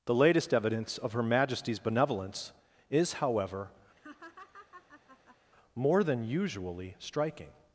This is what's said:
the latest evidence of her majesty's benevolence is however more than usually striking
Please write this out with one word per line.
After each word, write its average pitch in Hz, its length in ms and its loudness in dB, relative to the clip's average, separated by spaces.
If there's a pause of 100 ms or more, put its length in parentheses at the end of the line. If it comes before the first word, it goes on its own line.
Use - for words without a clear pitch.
the 120 100 2
latest 135 360 4
evidence 110 460 0
of 117 160 -4
her 120 80 0
majesty's 120 580 0
benevolence 113 720 -2 (360)
is 160 240 2
however 98 580 -2 (2000)
more 151 280 4
than 131 200 0
usually 98 760 -6
striking 147 560 -6 (220)